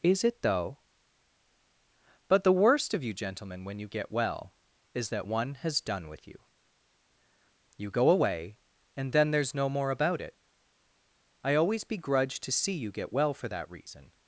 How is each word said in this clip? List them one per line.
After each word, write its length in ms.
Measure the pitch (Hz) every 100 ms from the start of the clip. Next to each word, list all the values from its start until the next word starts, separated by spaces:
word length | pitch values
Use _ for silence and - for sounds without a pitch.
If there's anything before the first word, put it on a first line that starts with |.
"Is 200 | 170 190
it 180 | 233 -
though? 380 | 110 92 87 139 _ _ _ _ _ _ _ _ _ _ _ _ _ _ _
But 160 | 196
the 100 | 190
worst 400 | 185 214 294 -
of 100 | 180
you 100 | 123
gentlemen 500 | 98 98 95 98 92
when 140 | 95 104
you 100 | 104
get 240 | 107 -
well 420 | 113 110 - - _ _ _ _
is 160 | 127 113
that 180 | 107
one 300 | 92 110 127 139
has 240 | 165 147
done 280 | - 98 80
with 180 | 73 -
you. 120 | - _ _ _ _ _ _ _ _ _ _ _ _ _ -
You 140 | 101
go 180 | 120 135
away, 500 | 185 113 85 87 104 _ _ _ -
and 160 | 135
then 180 | 143 151
there's 240 | 151 139
no 140 | 143 139
more 220 | 139 139
about 300 | 131 156 180
it. 140 | 78 _ _ _ _ _ _ _ _ _ _ _
I 100 | 139
always 300 | 147 170 220
begrudge 560 | - 208 143 135 131 -
to 120 | -
see 200 | - -
you 180 | 180 110
get 220 | 101 92
well 220 | 131 151
for 140 | 135 110
that 200 | 92 80
reason." 420 | 85 - 73 65 _